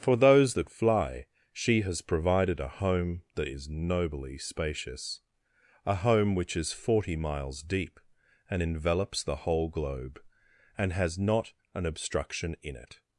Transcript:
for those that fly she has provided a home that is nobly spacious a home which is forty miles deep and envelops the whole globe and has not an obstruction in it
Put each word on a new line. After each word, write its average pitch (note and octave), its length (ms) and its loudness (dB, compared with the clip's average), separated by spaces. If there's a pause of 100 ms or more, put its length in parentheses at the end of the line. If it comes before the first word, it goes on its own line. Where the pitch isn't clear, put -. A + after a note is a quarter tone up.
for B2+ 160 4
those C3+ 380 8
that D#2+ 160 -2
fly E2 560 0 (260)
she A2+ 300 2
has F#2+ 200 -4
provided F2+ 600 2
a C2+ 80 -6
home F2+ 540 -2 (120)
that D2 140 -2
is C#2 180 -10
nobly D#2 720 -4
spacious - 840 -8 (640)
a G2+ 100 2
home G#2 400 4
which F2+ 200 -2
is D#2+ 160 -2
forty G#2 460 0
miles C#2+ 460 -4
deep F#2 360 -4 (500)
and F#2 120 -2
envelops E2 640 0
the C#2+ 140 -4
whole E2 300 0
globe C2+ 540 -6 (560)
and F#2+ 160 -2
has F2 260 0
not G#2+ 320 0 (220)
an F2+ 120 -4
obstruction D#2+ 760 -4
in C#2 160 -10
it - 240 -20 (160)